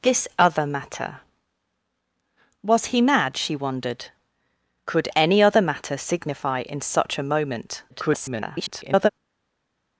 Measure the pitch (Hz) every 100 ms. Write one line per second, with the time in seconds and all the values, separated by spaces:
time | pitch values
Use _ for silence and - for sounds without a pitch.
0 | 254 254 - - 180 160 147 143 - -
1 | - - _ _ _ _ _ _ _ _
2 | _ _ _ _ _ _ 202 226 - 247
3 | 247 269 135 - - 147 139 131 123 120
4 | - _ _ _ _ _ _ _ - 165
5 | - 156 156 202 208 220 170 143 - 139
6 | - 175 151 143 139 131 - 147 - -
7 | - - 139 151 147 117 - - _ -
8 | - 147 - 117 - - - - - 196
9 | 208 _ _ _ _ _ _ _ _